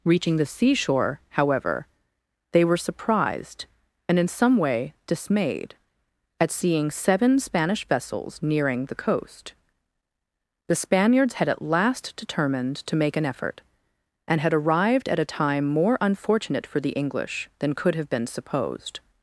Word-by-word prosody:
Reaching 170 -1 +3
the 150 -2 +1
seashore, 235 - +1
however, 140 -3 0 0.7
they 170 0 +7
were 175 +1 +3
surprised, 215 +5 -2 0.4
and 175 - +4
in 175 0 +3
some 240 +7 +4
way 135 - -1
dismayed, 195 +4 -2 0.6
at 165 -2 +2
seeing 160 -4 +1
seven 225 - +3
Spanish 190 -4 -1
vessels - - -4
nearing 145 -5 0
the - - -9
coast. - - -4 1.1
The 170 - +4
Spaniards 230 - +4
had 170 -4 0
at - - -1
last 180 +11 0
determined 140 - -2
to - - -2
make 150 -1 +1
an 155 - 0
effort, 130 - -6 0.6
and 160 0 +1
had 165 +1 +1
arrived 175 - +3
at - - +1
a 160 - +2
time 145 -2 -1
more 160 - +2
unfortunate 205 +1 0
for 150 - -2
the 140 -1 -3
English 140 -2 -4
than 145 0 -1
could 180 -2 +1
have 160 -2 -5
been 120 -1 -2
supposed. - - -6
165 Hz, 145 wpm, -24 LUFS, 145-200 Hz, 1.1 s, they